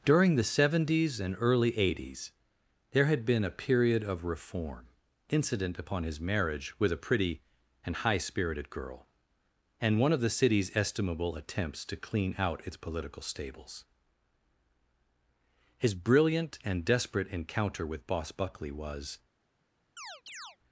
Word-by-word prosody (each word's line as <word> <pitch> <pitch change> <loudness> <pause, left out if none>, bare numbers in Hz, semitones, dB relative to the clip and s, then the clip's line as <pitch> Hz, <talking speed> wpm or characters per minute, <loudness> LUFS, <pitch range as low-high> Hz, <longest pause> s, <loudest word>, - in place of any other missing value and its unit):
During 165 +4 +7
the 115 - +4
Seventies 160 +2 +3
and 95 -1 -3
early 120 -1 +3
Eighties 65 -10 -1 0.6
there 140 +1 +5
had 150 -5 +2
been 115 -2 +3
a 90 - -2
period 120 -1 +3
of 95 -4 -5
reform, 80 -6 -7 0.4
incident 95 - 0
upon 95 -3 -5
his 80 -2 -6
marriage 85 -5 -1
with - - +3
a - - -1
pretty 85 -5 0 0.4
and - - -4
high - - +2
spirited 80 -6 -3
girl, 65 0 -10 0.7
and 110 -1 +3
one 140 +6 +5
of 155 - +2
the 115 - +2
city's 105 -5 +3
estimable 85 -5 -1
attempts 75 - -6
to - - -7
clean 100 -4 -2
out 90 -6 -1
its - - -9
political 80 0 -8
stables. 65 - -9 1.9
His 115 -5 +1
brilliant 155 - +4
and 90 -5 -3
desperate 120 -4 +2
encounter 90 +1 -3
with 80 -1 -8
Boss - - -3
Buckley 75 -2 -6
was 75 -1 -9
100 Hz, 135 wpm, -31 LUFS, 80-125 Hz, 1.9 s, During